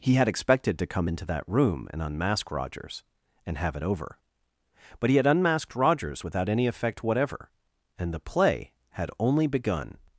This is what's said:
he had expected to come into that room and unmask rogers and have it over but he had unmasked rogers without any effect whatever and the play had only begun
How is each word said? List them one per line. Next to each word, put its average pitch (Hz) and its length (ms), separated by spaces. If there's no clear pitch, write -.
he 127 140
had 131 120
expected 107 520
to 87 80
come 90 200
into 85 200
that 80 200
room 90 460
and 80 100
unmask 82 520
rogers - 500
and 82 140
have 80 160
it 71 80
over 87 380
but 117 100
he 135 60
had 135 100
unmasked 160 500
rogers 127 480
without 92 280
any 120 180
effect 117 360
whatever 117 460
and 87 160
the 80 60
play 143 540
had 82 260
only 143 300
begun 101 500